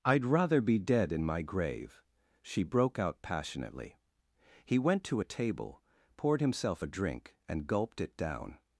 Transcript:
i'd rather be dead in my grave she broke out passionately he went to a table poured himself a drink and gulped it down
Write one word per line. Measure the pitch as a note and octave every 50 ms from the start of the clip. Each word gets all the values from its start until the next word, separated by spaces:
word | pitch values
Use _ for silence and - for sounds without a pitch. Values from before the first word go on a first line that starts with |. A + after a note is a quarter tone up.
| _
i'd | B2+ C3+ D3 B2
rather | B2 C#3+ E3 F3+ D#3+ D#3+ C#3
be | A2+ A2 A2+ G#2+
dead | F#2 - B2 A#2 G2 D2
in | E2 D#2+ D#2+
my | D#2+ D#2+ E2+
grave | E2 D2 F2+ F#2+ E2+ D2 A#1+ G#1+ B1 - - - _ _ _ _ _ _ _ _
she | _ - - A2 F2+
broke | - - A#2+ B2+ C3 _
out | - G2 E2+ - _
passionately | - - F2+ D#2+ D2+ - - C#2+ B1 G#1+ - - A1+ - - _ _ _ _ _ _ _ _ _ _ _ - - _
he | - B2 B2+
went | B2+ E3 F#3+ G3 -
to | - C#3
a | G#2+ G2
table | _ - - A#2+ A2+ G2+ - - G#1+ - _ _ _ _ _ _ _ _
poured | - - D3 D3+ C3+
himself | D3 C3+ A#2+ - - A2 F2 -
a | E2
drink | D2+ - F#2+ G2 E2+ B1+ A#1+ _ - _ _ _
and | - D#2 D#2 D2
gulped | - A2 G2+ A2 - _ -
it | F#2+ - _
down | - F2 D#2 C#2+ A1+ G1+ G1+ - - _ _ _